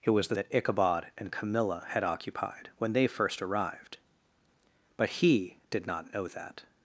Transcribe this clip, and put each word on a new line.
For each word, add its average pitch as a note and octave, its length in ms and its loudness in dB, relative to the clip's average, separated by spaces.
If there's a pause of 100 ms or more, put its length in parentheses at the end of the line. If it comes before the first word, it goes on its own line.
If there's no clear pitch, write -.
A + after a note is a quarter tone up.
It - 80 4
was G#2 180 4
the A2+ 60 0
that G2+ 160 -2
Ichabod G2 580 2 (100)
and F#2+ 140 -10
Camilla G#2 580 -2
had G2+ 160 0
occupied - 720 -6
when A2+ 160 -2
they C3 140 4
first - 340 -2
arrived; F#2+ 560 -4 (960)
but A2 140 2
he B2 480 4 (120)
did G#2 160 -4
not E2 280 -6
know F#2+ 160 -4
that. - 360 -12 (180)